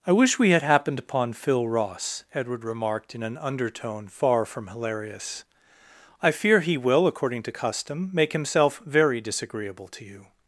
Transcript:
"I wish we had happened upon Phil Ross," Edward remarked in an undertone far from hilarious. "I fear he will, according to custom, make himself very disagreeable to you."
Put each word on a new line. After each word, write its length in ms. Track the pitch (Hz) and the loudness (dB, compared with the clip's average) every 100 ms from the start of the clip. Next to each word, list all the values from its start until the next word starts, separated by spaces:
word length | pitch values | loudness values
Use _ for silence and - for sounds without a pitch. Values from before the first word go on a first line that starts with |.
| - | 4
"I 40 | |
wish 260 | 196 254 - | 4 4 4
we 100 | 214 | 4
had 140 | 170 | 4
happened 340 | 143 147 - 139 | 6 4 4 -6
upon 360 | - 135 120 | -2 -2 -2
Phil 360 | 110 - 127 117 | -2 0 2 2
Ross," 540 | 113 104 90 - - _ | 0 -2 -4 -10 -10 _
Edward 320 | 147 123 120 | -8 -6 -6
remarked 480 | 113 113 110 107 _ | -6 -4 -2 -2 _
in 80 | 120 | -8
an 160 | 113 135 | -8 -6
undertone 720 | 147 131 120 - 117 107 101 | -6 -4 -4 -6 -10 -10 -12
far 380 | - 139 120 | 0 2 2
from 220 | 110 - 98 | 0 -8 -12
hilarious. 760 | 110 113 110 107 101 - - - _ _ _ _ - - _ | -8 -6 -6 -8 -12 -12 -12 -16 _ _ _ _ -20 -20 _
"I 80 | 170 | 0
fear 280 | 156 208 214 | 2 2 4
he 140 | 160 | 2
will, 300 | 151 123 135 | 0 4 4
according 380 | 180 - 131 120 | 4 0 -4 -4
to 80 | 113 | -8
custom, 640 | - 120 - - 147 190 | -4 -4 -4 -8 -8 -4
make 200 | 180 156 | 0 0
himself 480 | 160 147 165 147 - 151 | 0 -2 2 2 2 0
very 340 | 147 151 120 | 4 4 2
disagreeable 680 | 110 - 113 110 101 92 92 | -4 -8 -8 -8 -8 -10 -16
to 160 | - | -16
you." 220 | 104 98 98 _ | -18 -20 -20 _